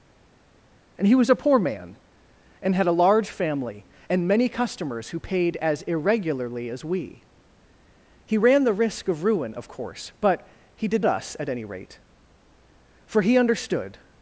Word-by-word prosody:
And 200 Hz, -, +2 dB
he 245 Hz, -, +8 dB
was 250 Hz, -1 st, +4 dB
a 255 Hz, -, +8 dB
poor 280 Hz, -4 st, +4 dB
man, -, -, -5 dB, 0.6 s
and 190 Hz, -1 st, +1 dB
had 195 Hz, -1 st, +2 dB
a -, -, +4 dB
large 200 Hz, +5 st, +4 dB
family, 135 Hz, -, -4 dB, 0.2 s
and 180 Hz, -1 st, +1 dB
many 225 Hz, +5 st, +4 dB
customers 180 Hz, -, -5 dB
who 165 Hz, -, -7 dB
paid 175 Hz, -1 st, -1 dB
as 155 Hz, -2 st, -1 dB
irregularly 155 Hz, -, -2 dB
as 125 Hz, +4 st, -9 dB
we. 180 Hz, +4 st, -6 dB, 1.0 s
He 220 Hz, -, +1 dB
ran 260 Hz, +6 st, +6 dB
the 230 Hz, -4 st, +3 dB
risk 225 Hz, -1 st, -2 dB
of 175 Hz, -2 st, -2 dB
ruin, 220 Hz, 0 st, 0 dB
of -, -, -12 dB
course, -, -, -11 dB
but -, -, +1 dB, 0.3 s
he 220 Hz, -, -3 dB
did 225 Hz, +2 st, 0 dB
us, -, -, -1 dB
at 150 Hz, -, -5 dB
any 120 Hz, -4 st, -5 dB
rate. 100 Hz, -3 st, -14 dB, 1.1 s
For 215 Hz, -, +2 dB
he 245 Hz, +6 st, +5 dB
understood. 235 Hz, -2 st, 0 dB
185 Hz, 160 wpm, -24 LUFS, 150-225 Hz, 1.1 s, he